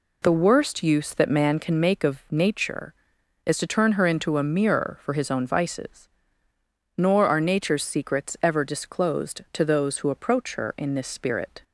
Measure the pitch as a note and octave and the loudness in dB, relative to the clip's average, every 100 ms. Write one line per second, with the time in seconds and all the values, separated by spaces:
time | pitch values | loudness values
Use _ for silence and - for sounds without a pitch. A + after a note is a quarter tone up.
0 | _ _ F3+ E3 F#3 C4+ D4 - E3 D3 | _ _ 2 4 4 4 2 -2 0 0
1 | D3+ - D3+ D3 D3 D3+ - D#3+ E3+ G3 | 0 0 2 4 2 0 0 0 2 2
2 | D3 C#3 _ D3+ F#3+ G#3+ - - - _ | -2 -2 _ 0 0 0 -6 -6 -14 _
3 | _ _ _ _ - D#3+ E3 - A3 G3+ | _ _ _ _ -2 -2 0 2 2 2
4 | F3+ D#3+ D#3+ D3+ C#3+ E3+ G#3+ D3 - - | 2 0 0 0 0 0 2 0 -2 -8
5 | - D3 C#3 C3 B2 - E3+ - - - | -4 -2 -2 -2 0 -2 -2 -6 -12 -16
6 | _ _ _ _ _ _ _ _ _ - | _ _ _ _ _ _ _ _ _ 0
7 | F#3 G3+ G3+ D#3 D#3+ G3 - D3 - D3+ | 4 4 4 2 2 0 0 -2 -2 -6
8 | - C#3 - - E3+ D#3 C#3+ D3+ - - | -2 -4 -4 0 0 0 -2 -6 -8 -2
9 | F3 C#3+ D3 - - - D#3 D3+ C#3+ - | -2 -2 -6 -10 -14 -2 2 2 0 -2
10 | D3 C3+ - B3 - - A2 - C#3+ C#3 | -4 -2 0 0 -2 -6 -6 -6 -4 -4
11 | - - B2+ A2+ - - _ | -6 -8 -4 -4 -6 -14 _